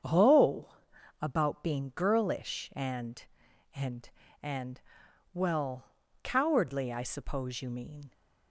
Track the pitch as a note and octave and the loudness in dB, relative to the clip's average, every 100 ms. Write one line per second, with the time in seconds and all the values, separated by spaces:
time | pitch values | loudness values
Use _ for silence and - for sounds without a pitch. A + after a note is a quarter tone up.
0 | B2+ E3 A3+ D4+ D3 C#3 - - _ - | 2 6 8 8 8 2 -12 -20 _ -20
1 | - _ D3+ D#3+ D3+ - E3 C#3+ C3+ - | -20 _ -4 0 0 -2 -4 -4 -4 -2
2 | F#3+ A3+ G3+ - - - - - C3+ B2+ | 2 2 2 -2 -6 -10 -10 -6 -6 -4
3 | A#2+ A#2+ - _ _ _ _ C#3 C#3 A#2+ | -8 -12 -20 _ _ _ _ -6 -6 -6
4 | - _ - _ D3 C3+ B2+ C3 - - | -14 _ -20 _ -8 -6 -6 -12 -18 -20
5 | - _ _ F3 F#3 D#3+ C#3 B2+ - _ | -20 _ _ -4 0 0 -2 -6 -14 _
6 | _ _ - B3+ D#4 D4 C#3 C#3 B2+ A#2+ | _ _ -2 0 2 2 0 -2 -4 -4
7 | B2+ - - C#3 B2+ B2 B2+ A#2+ C3+ D3 | -6 -6 -4 -4 -4 -6 -6 -8 -10 -14
8 | C#3+ _ _ _ _ | -16 _ _ _ _